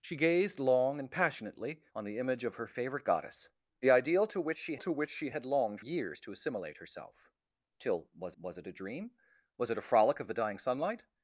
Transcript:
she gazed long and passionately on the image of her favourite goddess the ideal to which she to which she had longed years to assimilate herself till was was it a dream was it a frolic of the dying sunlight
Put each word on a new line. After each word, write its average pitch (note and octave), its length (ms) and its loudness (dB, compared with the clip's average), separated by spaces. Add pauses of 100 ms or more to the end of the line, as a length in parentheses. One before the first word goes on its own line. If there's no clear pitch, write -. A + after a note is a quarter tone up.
she - 140 -8
gazed E3+ 440 2
long C3 400 4
and C3+ 120 -8
passionately D3+ 720 -2 (100)
on G#2+ 120 -8
the G#2 120 -6
image B2+ 260 -2
of A#2 120 -2
her A#2 100 -6
favourite B2+ 400 -6
goddess E2 440 0 (320)
the C3 100 6
ideal D3+ 360 6
to G3+ 140 -4
which D#3+ 160 -2
she D3+ 200 -6
to F3 140 -4
which D3 160 -2
she C#3 220 -6
had C3 140 -6
longed B2 360 2
years A#2 420 -4
to - 100 -12
assimilate F#2 460 -6
herself - 560 -14 (440)
till F2+ 380 0
was F2 220 -8
was F2 220 -8
it F2 80 -14
a F#2 60 -10
dream C3 400 -10 (440)
was A#2+ 140 -2
it A2 80 0
a G#2 40 -6
frolic A#2+ 380 6
of F2 80 -10
the A2 60 -4
dying G#2+ 240 -2
sunlight D#3+ 480 -2 (180)